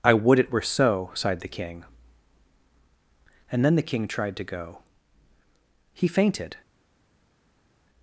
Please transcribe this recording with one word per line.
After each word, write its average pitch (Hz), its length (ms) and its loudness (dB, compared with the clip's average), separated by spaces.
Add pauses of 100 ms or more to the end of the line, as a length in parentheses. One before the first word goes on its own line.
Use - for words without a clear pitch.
"I 120 100 8
would 117 260 6
it 123 120 -2
were 113 100 0
so," 101 520 0
sighed 92 280 -4
the - 60 -14
king. 85 380 -12 (1700)
And 123 140 0
then 160 100 4
the 156 60 2
king 113 260 -6
tried 101 300 -6
to 104 60 -8
go 87 360 -12 (1200)
he 180 80 2
fainted. 185 480 -2 (1500)